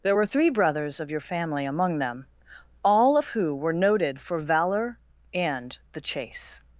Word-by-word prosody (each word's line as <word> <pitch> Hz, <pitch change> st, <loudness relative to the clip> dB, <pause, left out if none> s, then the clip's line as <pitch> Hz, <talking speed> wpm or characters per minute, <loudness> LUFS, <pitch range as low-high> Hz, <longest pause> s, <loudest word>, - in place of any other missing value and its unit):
There 200 Hz, +1 st, +3 dB
were 210 Hz, +1 st, +4 dB
three 290 Hz, +11 st, +3 dB
brothers 150 Hz, -, +1 dB
of 155 Hz, -1 st, -7 dB
your 155 Hz, 0 st, -3 dB
family 155 Hz, -3 st, -4 dB
among 165 Hz, +4 st, -1 dB
them, 130 Hz, -1 st, -4 dB, 0.6 s
all 230 Hz, +8 st, +6 dB
of 295 Hz, 0 st, +2 dB
who 170 Hz, -10 st, -1 dB
were 160 Hz, +4 st, -1 dB
noted 175 Hz, -6 st, +2 dB
for 170 Hz, +1 st, -5 dB
valor 185 Hz, +10 st, 0 dB, 0.3 s
and 145 Hz, -9 st, -3 dB
the -, -, -10 dB
chase. -, -, -3 dB
170 Hz, 170 wpm, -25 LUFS, 150-205 Hz, 0.6 s, all